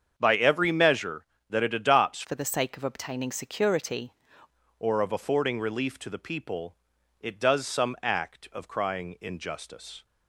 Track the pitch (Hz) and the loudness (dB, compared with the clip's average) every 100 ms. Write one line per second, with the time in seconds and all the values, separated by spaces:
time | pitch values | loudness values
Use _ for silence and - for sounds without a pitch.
0 | _ _ 113 107 123 156 175 165 165 131 | _ _ 4 6 6 4 0 6 6 6
1 | 95 78 _ _ _ 110 113 113 107 139 | -2 -10 _ _ _ 0 0 0 6 6
2 | 95 - - 139 143 - 131 - 135 - | 6 -2 -10 -8 -4 -2 -4 -4 -8 -6
3 | - 127 127 - 135 - 208 170 - 120 | -10 -6 -6 -8 -10 0 2 2 -2 -8
4 | 123 _ _ - - _ _ _ 113 107 | -8 _ _ -20 -20 _ _ _ 0 2
5 | 101 104 - 143 135 120 110 110 131 - | 2 -2 0 2 2 -2 -2 -2 -4 -6
6 | - 98 - 165 - 90 85 _ _ _ | -12 -12 -8 -10 -6 -8 -8 _ _ _
7 | _ _ 117 101 127 143 131 - 123 - | _ _ -10 0 2 2 0 -2 -2 -2
8 | 120 95 82 _ - 104 - - 98 92 | -2 -2 -4 _ -16 -16 -8 -4 -2 -2
9 | 87 - 98 87 90 76 - - - - | -8 -10 -10 -8 -8 -10 -14 -18 -18 -20
10 | _ _ | _ _